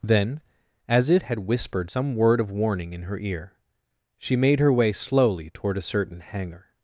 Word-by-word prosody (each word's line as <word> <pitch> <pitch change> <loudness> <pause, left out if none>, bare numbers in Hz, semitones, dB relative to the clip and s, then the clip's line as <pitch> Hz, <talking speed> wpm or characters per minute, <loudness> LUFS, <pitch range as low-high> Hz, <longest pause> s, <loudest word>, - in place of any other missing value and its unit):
Then, 110 +6 +2 0.5
as 125 +3 +3
if 180 +2 +5
Had 120 -3 -4
whispered 95 -4 -3
some 130 +5 -3
word 115 +1 +5
of 110 -3 -2
warning 100 -4 -2
in 85 0 -10
her 95 +3 -7
ear, 95 -2 -7 0.6
she 130 - -1
made 135 +3 +4
her 145 -1 +6
way 120 -4 +3
slowly 110 -9 +1
toward 100 +3 -4
a 100 - -4
certain 90 0 -3
hangar. 90 -1 -10
105 Hz, 185 wpm, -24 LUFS, 95-125 Hz, 0.6 s, her